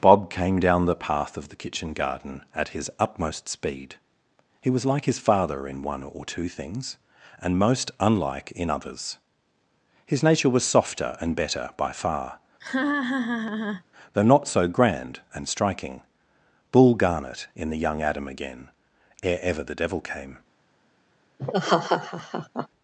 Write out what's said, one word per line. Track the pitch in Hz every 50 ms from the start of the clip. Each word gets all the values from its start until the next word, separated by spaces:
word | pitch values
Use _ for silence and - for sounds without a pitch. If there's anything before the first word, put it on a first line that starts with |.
Bob | - 95 101 101 95 90
came | - - 90 92 95 92
down | 90 90 87 90 90
the | 87 85
path | - - - 78 73 73 - -
of | - 71 73
the | -
kitchen | - - 85 - - 90 80 78
garden | 73 73 67 67 65 - 71 67 69 - _ -
at | 80 76 -
his | - 78 69 - -
utmost | - 117 - - - 87 80 78 - _
speed. | - - _ - 78 69 67 67 67 - - _ _ _ _ _ _ _ _ _ _ _ _
He | - 131
was | 127 123 120
like | 135 135 143 -
his | 139 117 -
father | - - 104 98 90 78 73 67 69
in | 69 67 67
one | 69 73 71 67 67
or | 71 - 76 71
two | - - - 85
things, | 87 - - 69 73 98 131 131 - - _ _ _ _ _ - - - -
and | - 90 90 92
most | 101 113 131 127 - - - -
unlike | 95 107 113 98 78 69 65 69 - - -
in | - 87 80
others. | 76 69 - 69 65 - - - - _ _ _ _ _ _ _ _ _ _ _ _ _ _ _ _ _ _
His | - 156 131
nature | 151 160 165 156 - 135
was | 123 127
softer | - - - 123 - - - - - 60 64 -
and | - 85 80
better | 80 80 76 - 69 62 - -
by | - 73 67
far, | - - - 90 78 71 65 65 - - _ _ _ _ - - - 262 269 285 294 285 262 247 269 262 233 226 240 226 220 220 208 220 220 202 214 185 _ _ _ - - -
though | _ 101
not | 104 113 135 143 -
so | - - 104 90 87
grand | 87 - 123 113 85 65 64 64 65 - _ _ -
and | 73 71 -
striking, | - - 107 98 95 - - 69 65 65 _ _ _ _ _ _ _ _ _ _ _ _ _ _
Bull | - 127 131 123 120
Garnet | 104 98 87 85 78 69 64 64 - - - _
in | - 80 80
the | 80 78
young | 80 78 78 78
Adam | 78 76 71 71 69 67
again, | 67 67 71 67 64 62 67 - _ _ _ _ _ _ _ _ _ - -
ere | 92 87 87
ever | - 90 82 78 71
the | - 76
devil | - 82 85 92 80
came. | - - - 73 67 67 67 - _ _ _ _ _ _ _ _ _ _ _ _ _ _ _ _ _ _ _ _ 139 - - 190 - - 185 165 - - 170 - - - - 165 - - - 170 156 _ _ - - _ _ _